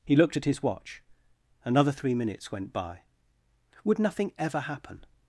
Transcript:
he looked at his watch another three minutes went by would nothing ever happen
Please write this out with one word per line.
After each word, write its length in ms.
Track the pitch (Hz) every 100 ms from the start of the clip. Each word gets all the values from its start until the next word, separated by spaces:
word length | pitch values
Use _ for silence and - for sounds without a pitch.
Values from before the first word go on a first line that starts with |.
he 120 | -
looked 220 | 143 165 147
at 100 | 143
his 160 | 135
watch 400 | 127 90 - - _ - _ _ _ _
another 280 | 123 131 143
three 220 | 139 135
minutes 360 | 120 117 95 -
went 220 | 101 98
by 300 | 104 87 87 _ _ _ _ _ _ _ -
would 140 | 208 214
nothing 340 | 214 - 202 -
ever 220 | 156 147
happen 440 | 131 135 - - - _